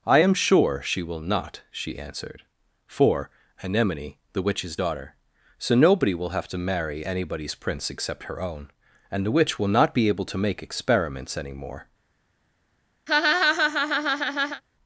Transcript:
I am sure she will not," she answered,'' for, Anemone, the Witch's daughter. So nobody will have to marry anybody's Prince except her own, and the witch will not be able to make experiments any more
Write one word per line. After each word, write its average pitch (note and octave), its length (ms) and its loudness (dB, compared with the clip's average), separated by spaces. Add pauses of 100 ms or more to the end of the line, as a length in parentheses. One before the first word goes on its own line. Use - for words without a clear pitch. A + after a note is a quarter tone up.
I B2+ 140 6
am F#3 180 6
sure E2+ 480 4
she - 200 -4
will E2 180 -6
not," F2 500 -4
she - 280 -8
answered,'' - 440 -12 (440)
for, F2 440 2 (320)
Anemone, F#2 540 -2 (160)
the F#2+ 100 -2
Witch's F#2 340 -4
daughter. D#2 400 -4 (440)
So - 160 0
nobody C#3+ 400 6
will E2+ 160 -4
have F2 180 -4
to F#2 100 -6
marry E2 480 -4
anybody's E2+ 480 -4
Prince - 360 -6
except - 340 -8
her - 160 -8
own, D#2 300 -8 (400)
and G2 160 -2
the G#2+ 60 0
witch D#3 260 2
will G2+ 100 0
not A#2+ 260 4
be A2+ 140 4
able G2 180 0
to - 120 -6
make G2 240 -2
experiments D2+ 760 -2
any C#2 160 -8
more C#2 340 -12 (3000)